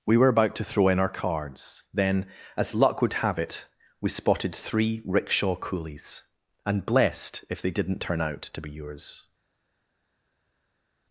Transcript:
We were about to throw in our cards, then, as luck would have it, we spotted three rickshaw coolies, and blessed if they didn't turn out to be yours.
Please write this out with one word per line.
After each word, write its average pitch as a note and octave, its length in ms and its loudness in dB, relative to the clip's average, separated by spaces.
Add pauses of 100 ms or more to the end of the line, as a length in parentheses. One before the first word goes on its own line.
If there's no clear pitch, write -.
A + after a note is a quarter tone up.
We A2 120 6
were B2+ 120 8
about A2 260 4
to - 80 -2
throw G2 240 2
in F#2 120 4
our F#2+ 100 2
cards, D#2 720 -4 (100)
then, F#2+ 320 0 (320)
as G#2 160 2
luck B2 280 2
would A2+ 120 0
have G2+ 240 -2
it, - 300 -6 (340)
we G2+ 80 0
spotted - 460 0
three A2+ 500 -2
rickshaw F#2+ 500 0
coolies, - 720 -6 (380)
and G2+ 220 -2
blessed A2 640 2
if - 120 -6
they F#2+ 80 0
didn't F2+ 300 -2
turn E2 220 -2
out D2+ 200 -4
to - 200 -8
be D#2 80 -10
yours. D2 580 -8 (1800)